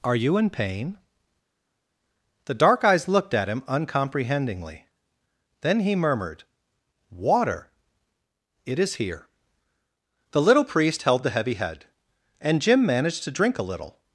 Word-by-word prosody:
"Are 125 Hz, -1 st, +1 dB
you 130 Hz, +9 st, +1 dB
in 215 Hz, 0 st, +2 dB
pain?" 115 Hz, -, -6 dB, 1.5 s
The -, -, -5 dB
dark 250 Hz, -, +5 dB
eyes 185 Hz, -4 st, +4 dB
looked 195 Hz, 0 st, +1 dB
at 100 Hz, -1 st, 0 dB
him 125 Hz, +5 st, -5 dB
uncomprehendingly. 135 Hz, -, -3 dB, 0.7 s
Then 190 Hz, +9 st, +1 dB
he 200 Hz, -1 st, 0 dB
murmured, 135 Hz, -, -2 dB, 0.7 s
"Water!" -, -, -1 dB, 0.9 s
"It 130 Hz, -, -6 dB
is 195 Hz, +1 st, 0 dB
here." 90 Hz, -7 st, -7 dB, 1.0 s
The 145 Hz, -, +1 dB
little 285 Hz, -, +6 dB
priest 160 Hz, -, 0 dB
held 125 Hz, 0 st, +2 dB
the 135 Hz, -4 st, -1 dB
heavy 120 Hz, +2 st, -1 dB
head, -, -, -7 dB, 0.5 s
and 155 Hz, +1 st, 0 dB
Jim 245 Hz, +3 st, +5 dB
managed 165 Hz, -, -1 dB
to 150 Hz, -, -7 dB
drink 205 Hz, -, 0 dB
a -, -, -4 dB
little. -, -, -11 dB
145 Hz, 135 wpm, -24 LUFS, 120-190 Hz, 1.5 s, little